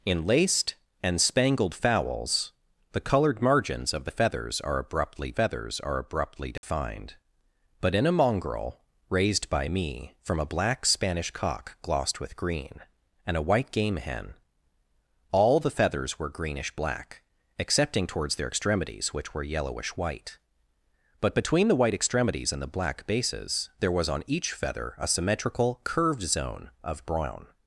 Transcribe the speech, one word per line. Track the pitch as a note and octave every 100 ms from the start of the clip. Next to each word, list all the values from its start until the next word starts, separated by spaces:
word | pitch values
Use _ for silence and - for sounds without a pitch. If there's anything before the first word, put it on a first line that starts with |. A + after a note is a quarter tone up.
In | - F2
laced | D#2+ C3+ F#3+ - - - _ _
and | F#2+ F2
spangled | - - C3 C#3 F#2+
fowls | - A#2+ G#2+ B1 A#1+ A#1 - - _ _ _ _
the | -
coloured | - C#3 D3+ A2
margins | B2 C#3 - B1 B1+
of | D#2
the | C2+ -
feathers | A2+ B1 A1+ -
are | - C2+
abruptly | C2 D#2+ D2 - C2+ B1
feathers | A2 A1+ A1+ -
are | - C2+
abruptly | B1+ D#2 D2 - C2+
defined; | - - D#2 B1 G#1 G#1 - _ _ _ _ _ _
but | F#2
in | F#2+ D3+
a |
mongrel | F3 C3 G2+ D#2 A1+ A#1 - _ _ _
raised | F#2 G2+ G#2 -
by | D2+ C#2
me | F#2+ D#2+ B1 C2 _
from | - E2
a | D2
black | D#2+ G#2 C3+ -
Spanish | - G2 F2 -
cock | - F2+ - - -
glossed | - C#2+ C#2 -
with | C2+ -
green, | F2 E2 C2+ - - _ _ _ -
and | E2
a |
white | D#2 G#2+ C3+
game | A2 G#2+ F2
hen, | C#2 A#1+ G1+ - _ _ _ _ _ _ _ _ _
all | F#2 G#2+ D#3
the | D3+
feathers | - G2+ D2 C2 -
were | D2+
greenish | D#2 D#2+ C#2 -
black, | - D2+ A#1+ - - _ _ _ -
excepting | - - D3 G#2+ F2+
towards | F2 D2 -
their | C2
extremities, | - G2+ G#2 D#2+ G#1 -
which | D2 -
were | D#2
yellowish | C#2+ D#2 C2+ A#1 - -
white; | E2+ C2 - - _ _ _ _ _ _ _ _
but | G#2+ -
between | - E3 A3
the | D3+
white | A#2
extremities | G#2+ - B2 A#2+ C#2+ B1
and | C#2+
the | C#2 F#2
black | E2+ - -
bases, | A2+ A#2+ G#1+ G1+ - - _
there | F#2
was | F2 D2+
on | C#2+ -
each | E3 -
feather | - C#2 B1 A#1 -
a | F2
symmetrical, | - F2+ A2 A#2+ - A#2+ B2
curved | - - E3 C#3
zone | E2+ - C2 G#1 - _
of | - D2+ -
brown. | D#2+ C#2 G1+ - _